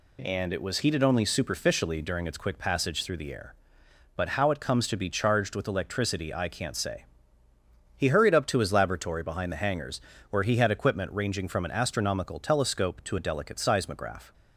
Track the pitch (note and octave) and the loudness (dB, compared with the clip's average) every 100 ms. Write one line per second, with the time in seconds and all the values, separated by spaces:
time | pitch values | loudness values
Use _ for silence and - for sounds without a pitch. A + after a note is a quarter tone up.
0 | _ - F#2 F#2 F2+ F2+ F#2+ - D3 D3+ | _ -8 -2 -2 0 -2 -4 0 2 4
1 | C3+ B2 G#2 - C3 F2+ E3+ F3 E2+ D#2+ | 4 4 4 0 0 2 2 2 -2 -2
2 | D#2+ F2 E2 - G2+ - G2+ F2 F#2 D#2+ | -4 -4 -4 -4 -6 -4 -2 0 -2 -4
3 | - F2 C#2+ A1+ - - _ _ _ _ | -6 -8 -8 -10 -14 -20 _ _ _ _
4 | - - E2+ - C#3+ C#3+ - A#2+ - G2+ | -14 -4 -2 2 2 2 2 2 2 -2
5 | F#2 - G#2+ G#2+ G2 G2+ G2 F#2+ F2 - | -2 0 4 4 2 -4 -2 -4 -2 -2
6 | A2+ D#2+ D#2+ E2 F2 - D#2+ - - - | -2 -2 -6 -4 -6 -6 -8 -6 -6 -8
7 | - _ _ _ _ _ _ _ _ - | -16 _ _ _ _ _ _ _ _ 0
8 | C3+ F3 A3 D#3+ C3+ C3 G2 G2+ F#2+ F#2 | 4 6 6 4 4 2 4 4 4 0
9 | F2+ E2 E2 E2 F2+ D2+ G2+ F2+ B1+ - | -4 -4 -4 -4 -4 -2 -2 -2 -6 -12
10 | - - - G2+ G2 A#2+ A#2 G#2 C#3 G2+ | -16 -20 -2 0 2 4 4 4 2 0
11 | F#2 G2 G2+ G2 F#2 G2 F2 G#2+ B2 - | -4 -2 -2 -2 -2 -2 -2 -2 -2 0
12 | G2+ G2 F2 E2 - D3+ C3 - F#2 - | 2 0 -2 -8 0 0 0 0 -2 -2
13 | - F#2+ F2 D2+ C#2+ - - G#2 - C2+ | -6 -4 -4 -6 -8 -4 0 0 0 -8
14 | A#1 G#1+ - _ _ | -10 -12 -18 _ _